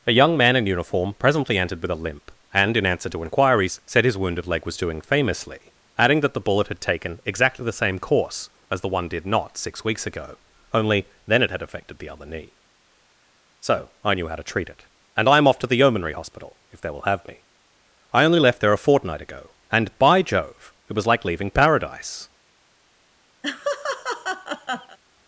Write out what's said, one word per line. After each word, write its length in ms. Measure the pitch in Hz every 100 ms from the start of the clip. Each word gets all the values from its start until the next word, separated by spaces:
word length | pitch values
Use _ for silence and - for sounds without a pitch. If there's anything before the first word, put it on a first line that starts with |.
| -
A 40 |
young 240 | 117 147
man 200 | 165 120
in 100 | 127
uniform 480 | 101 87 - 95 92 -
presently 400 | 127 151 139 101
entered 220 | 90 85
with 100 | 87
a 60 | 80
limp, 360 | 82 73 - - _
and, 220 | 98 98 113
in 100 | 98
answer 240 | 87 90
to 120 | 82
inquiries, 600 | 82 - 135 117 92 - -
said 200 | 120 120
his 100 | 101
wounded 300 | 92 85 85
leg 180 | 82
was 140 | 90 -
doing 240 | 87 78
famously, 720 | - 143 123 87 - - - _ _ -
adding 240 | 120 151
that 100 | 143
the 80 | -
bullet 280 | 104 101 101
had 120 | -
taken 400 | - 85 90 85 -
exactly 400 | 95 127 - 117
the 60 |
same 260 | - 104 92
course 500 | - 135 82 - - _ _
as 80 | 95
the 80 | 98
one 200 | 92 87
did 180 | 82 92
not 320 | 107 - -
six 260 | - -
weeks 220 | 110 110 -
ago 300 | - 71 - _ _ _
only 360 | 113 107 104 - _ -
then 160 | 113
it 80 | 120
had 140 | 92
affected 340 | 76 - - -
the 100 | 73
other 160 | 71
knee; 300 | 73 80 95 _ _ _ _ _ _ _ _ _ _ _
"so 300 | - 95 65 _
I 100 | 104
knew 140 | 98 82
how 80 | 80
to 80 |
treat 260 | - 104 85
it, 160 | - _ _ _ -
and 120 | 113
I 80 | 147
am 100 | 143
off 100 | -
to 80 | 120
the 120 | 123
Yeomanry 340 | 135 107 82
Hospital, 480 | 76 80 - - _ _
if 100 | -
they 100 | 82
will 120 | 73
have 240 | - 98 -
me. 160 | 120 _ _ _ _ _ _ _
I 100 | 117
only 160 | 156 170
left 220 | 131 -
there 140 | 104
a 40 | 104
fortnight 440 | - 143 92 73
ago, 320 | - - - _ _
and, 260 | 110 110 _
by 240 | 135 185
Jove! 540 | 175 98 71 - - _ _
it 80 |
was 120 | 107 104
like 180 | 117
leaving 240 | 95 85 98
Paradise!" 800 | - 151 143 73 65 - - - _ _ _ _ _ _ _ _ _ _ _ 285 - 571 554 587 508 523 - 381 381 - - - 247 - - _ _